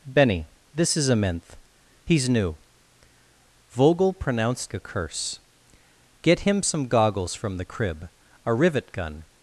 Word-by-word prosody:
"Benny, 130 - +3 0.3
this 165 +2 +2
is 145 -4 +2
Amenth. 100 -8 -1 0.5
He's 155 -7 +3
new." 100 -10 +1 1.2
Vogel 170 - +4
pronounced 125 -8 -3
a - - -7
curse. - - -6 0.8
"Get 170 +2 +5
him 200 -1 +1
some 145 -7 0
goggles 110 -7 +2
from 100 -5 -6
the 90 - -7
crib, 90 -6 -6 0.4
a 115 - +2
rivet 155 -4 +1
gun." 80 -3 -9
120 Hz, 125 wpm, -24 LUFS, 95-155 Hz, 1.2 s, Get